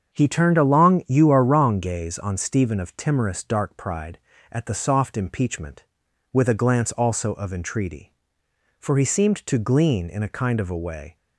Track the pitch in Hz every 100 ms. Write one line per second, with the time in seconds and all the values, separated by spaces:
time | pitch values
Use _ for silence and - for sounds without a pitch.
0 | _ - 143 - 170 165 139 143 175 180
1 | - 131 156 135 127 147 135 101 90 87
2 | 85 - 101 95 - 135 127 104 87 -
3 | - 143 107 90 - 110 98 - 101 82
4 | 78 90 _ _ _ 117 - 104 - 135
5 | 127 113 92 - 123 - 73 65 _ _
6 | _ _ _ 127 123 107 123 123 117 -
7 | 120 110 110 101 101 92 85 - 92 76
8 | - _ _ _ _ _ _ _ - 139
9 | 131 - 208 202 - 131 104 135 165 107
10 | 85 95 104 - 123 117 92 87 85 80
11 | 76 _ _